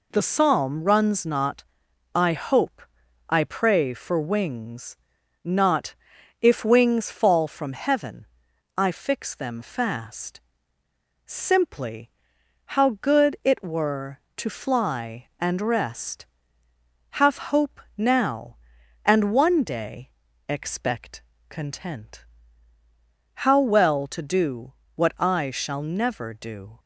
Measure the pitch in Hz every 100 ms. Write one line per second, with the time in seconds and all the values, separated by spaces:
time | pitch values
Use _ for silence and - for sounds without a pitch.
0 | _ 208 - - 302 208 135 151 170 214
1 | 214 202 165 143 139 - _ _ _ _
2 | _ 170 175 160 - 254 170 _ - _
3 | _ _ - 165 151 - 226 190 135 120
4 | - 170 151 208 180 120 113 120 - -
5 | _ _ _ _ 165 185 190 160 - -
6 | _ - _ _ 233 233 220 247 240 233
7 | - - 208 170 156 - 143 135 - 262
8 | 120 117 107 _ _ _ _ - 190 -
9 | - 277 - - 127 117 - - 233 123
10 | 110 - - - _ _ _ _ _ _
11 | _ _ - - - 370 349 - 123 110
12 | 113 _ _ _ _ _ _ - 269 208
13 | 277 294 294 247 - - 175 160 151 139
14 | 135 139 _ - 233 - - 254 190 127
15 | 117 117 - _ 175 180 214 226 123 120
16 | - - - _ _ _ _ _ _ _
17 | _ - 285 - - 294 294 - - -
18 | 226 262 180 113 123 - - - _ _
19 | - 220 208 226 330 349 208 120 110 120
20 | 127 _ _ _ - 143 - - 123 123
21 | - - _ _ _ - 147 - 180 127
22 | 110 - - - _ _ _ _ _ _
23 | _ _ _ - 269 277 262 208 170 147
24 | 139 - 143 185 160 120 127 _ _ -
25 | 165 - 185 180 139 - - 143 151 180
26 | 240 - 113 110 117 104 98 117